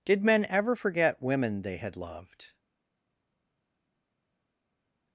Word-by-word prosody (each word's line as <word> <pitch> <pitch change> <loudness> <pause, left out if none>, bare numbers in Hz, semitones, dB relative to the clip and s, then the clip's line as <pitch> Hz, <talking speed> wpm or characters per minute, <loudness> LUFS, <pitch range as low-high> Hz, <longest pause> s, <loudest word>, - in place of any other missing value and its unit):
Did 200 +1 +2
men 220 -1 +5
ever 205 +6 0
forget 170 -10 0
women 125 -6 -2
they 95 -3 -7
had 85 - -10
loved? 85 0 -15
160 Hz, 95 wpm, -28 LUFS, -, -, men